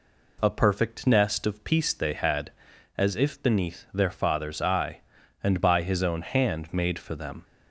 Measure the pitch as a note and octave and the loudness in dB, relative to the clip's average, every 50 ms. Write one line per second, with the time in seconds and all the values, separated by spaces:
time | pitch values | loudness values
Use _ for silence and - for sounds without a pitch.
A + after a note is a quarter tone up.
0 | _ _ _ _ _ _ _ - - G#2 - - - G#2 G2 - A#2 A2 - - | _ _ _ _ _ _ _ 0 0 0 2 4 2 2 4 2 -2 -2 -2 -2
1 | - B2+ A#2+ G#2 G#2 G#2 - - - G#2+ G2+ - _ - E3 E3 D3+ - - _ | 2 4 4 6 4 2 0 -4 -4 -4 -6 -4 _ -2 0 0 0 -4 -4 _
2 | D#2+ D2+ D2 - - D#2+ D2+ D2 D2+ - _ _ - - - - _ _ _ - | -4 -4 -2 0 0 0 0 -2 -4 -8 _ _ -20 -20 -20 -20 _ _ _ -2
3 | G2 G2+ F#2 F#2+ C#3 C#3+ - _ - B2+ A2+ G2+ F2+ E2+ - - - _ - G2 | -2 0 0 0 -2 -2 -2 _ 0 2 2 2 0 -2 -6 -10 -20 _ -2 0
4 | G2 F2 - - - E2+ D#2 D#2 D2+ D2+ D#2 - D#2 F2+ F#2 F2+ D2+ D2+ - - | 0 0 0 -2 0 0 0 0 -2 -6 -6 -2 -2 0 0 0 -2 -4 -8 -14
5 | _ _ _ - - _ _ _ - G2+ F#2+ F2 F#2+ F2+ F2 F2 F2 F#2+ F#2+ F2+ | _ _ _ -20 -20 _ _ _ 0 0 2 4 4 4 4 2 2 0 0 0
6 | F#2 F2 E2+ D#2+ D#2+ - - C3+ C3 A2 E2 D#2 D#2+ - - F2+ F2 F2+ F2 - | 0 0 -2 -4 -6 -2 0 0 0 0 -2 -4 -6 -4 -2 -2 0 0 -2 -4
7 | - - E2 D#2 D#2 C#2+ D2 E2 - _ _ _ _ _ | -6 -10 -8 -8 -8 -10 -10 -12 -16 _ _ _ _ _